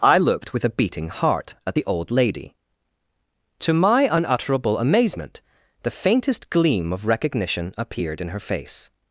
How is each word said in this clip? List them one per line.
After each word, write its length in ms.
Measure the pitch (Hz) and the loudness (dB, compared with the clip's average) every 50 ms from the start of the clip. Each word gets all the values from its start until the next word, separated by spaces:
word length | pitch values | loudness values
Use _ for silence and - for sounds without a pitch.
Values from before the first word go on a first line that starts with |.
| - | 6
I 140 | 131 151 | 6 6
looked 340 | 190 180 123 92 78 - - | 6 4 2 0 0 -4 -6
with 140 | - 117 - | -4 -2 -2
a 40 | 117 | 0
beating 400 | - - 113 90 - 78 80 80 | 0 0 0 0 0 -6 -8 -8
heart 440 | - - - 156 107 78 - - - _ _ | -4 0 0 0 0 0 -4 -10 -18 _ _
at 80 | 95 95 | -4 -4
the 120 | 151 - | -2 -2
old 260 | - 92 85 85 - | 0 -2 -2 -2 0
lady. 440 | 117 131 127 110 78 69 - - _ _ _ _ _ _ _ _ _ _ _ _ _ _ _ _ _ _ _ _ _ _ | 2 2 2 2 0 -6 -12 -14 _ _ _ _ _ _ _ _ _ _ _ _ _ _ _ _ _ _ _ _ _ _
To 140 | - - 160 | 0 2 2
my 360 | 165 180 202 233 262 285 - | 4 4 4 4 4 4 2
unutterable 680 | 147 165 170 - 127 120 - - 135 131 123 110 107 87 | 2 0 2 0 -2 -2 0 -2 -2 0 2 0 0 2
amazement, 640 | 117 131 180 233 247 208 - 87 76 - _ - _ _ _ _ _ _ _ _ | 2 4 4 4 4 2 0 -4 -10 -10 _ -20 _ _ _ _ _ _ _ _
the 80 | - 120 | -6 -6
faintest 600 | - - - 185 226 262 - - 247 - - _ | -6 -2 0 2 2 2 2 0 -2 -2 -6 _
gleam 420 | - 165 165 165 120 95 82 82 | 0 2 2 4 2 0 0 -2
of 140 | 90 92 107 | -4 -2 0
recognition 680 | 110 113 - - 147 135 120 95 87 - 90 85 92 - | -2 0 0 0 -2 -2 -2 -2 -2 -4 -4 -4 -6 -6
appeared 440 | - 117 _ - 120 82 80 78 80 | -8 -10 _ -6 -6 -4 -4 -4 -6
in 80 | 87 87 | -6 -6
her 100 | 92 101 | -6 -8
face. 520 | - - 101 78 65 - - - - - _ _ _ _ | -6 -4 -6 -6 -4 -6 -6 -6 -6 -8 _ _ _ _